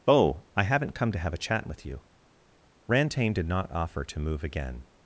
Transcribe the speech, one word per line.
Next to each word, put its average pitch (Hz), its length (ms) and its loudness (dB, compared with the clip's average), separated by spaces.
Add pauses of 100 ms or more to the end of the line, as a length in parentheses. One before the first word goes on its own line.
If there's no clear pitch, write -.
Oh, 92 340 4 (140)
I 98 80 2
haven't 135 320 0
come 117 160 0
to 98 80 -4
have 80 140 -2
a 85 40 -6
chat - 300 -4
with - 180 -12
you." 67 160 -10 (880)
Rantaine 123 460 2
did 90 140 0
not 92 240 0
offer 82 320 -2
to - 160 -8
move 76 240 -2
again. 65 400 -6 (220)